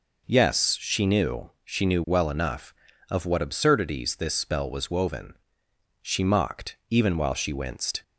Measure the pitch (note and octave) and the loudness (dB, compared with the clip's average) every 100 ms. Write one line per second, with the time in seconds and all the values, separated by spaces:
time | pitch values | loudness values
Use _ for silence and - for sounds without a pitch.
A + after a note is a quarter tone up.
0 | _ _ - A#2+ F2+ - - - - - | _ _ 2 4 4 2 -2 -2 -4 0
1 | G2 G#2 D2+ A#1 - _ - - F#2+ F2+ | 2 4 2 -2 -10 _ -10 0 2 2
2 | D#2+ F2 D#2 D2 D#2+ D2 - _ _ _ | 2 2 2 0 -2 -4 -12 _ _ _
3 | _ F#2 F2+ E2+ D2+ - D3+ C3+ E2 C#2 | _ -4 0 -2 -2 0 2 2 0 -4
4 | A#1+ - D#2+ - - D2+ C#2 C#2 - F2 | -6 -4 -4 -4 -4 -4 -2 -6 -4 -2
5 | F#2 C2 G1+ - _ _ _ _ _ _ | -2 -4 -12 -20 _ _ _ _ _ _
6 | - - F#2+ G2+ C2 - - - _ A#2 | -6 0 2 2 0 -6 -14 -16 _ 2
7 | G#2+ E2 C#2+ C2 - C#2 C2 - - - | 2 2 0 -2 -4 -4 -6 -6 -6 -6
8 | _ | _